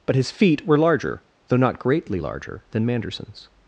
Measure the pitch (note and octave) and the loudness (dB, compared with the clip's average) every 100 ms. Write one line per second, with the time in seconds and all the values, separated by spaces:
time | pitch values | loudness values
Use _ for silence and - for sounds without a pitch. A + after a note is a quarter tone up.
0 | - C3 B2+ - G3+ D3 F#3+ D3 E3 C#3+ | 0 0 -2 2 4 4 2 2 4 0
1 | D2 A1+ _ _ _ B2+ B2+ - B2 D#3+ | -2 -8 _ _ _ 2 2 0 0 0
2 | - F#2 C#2 B1 - - _ A2 A2+ A#2+ | -2 -4 -4 -8 -10 -14 _ -2 0 -2
3 | F#2 - - - - _ | -6 -10 -14 -16 -20 _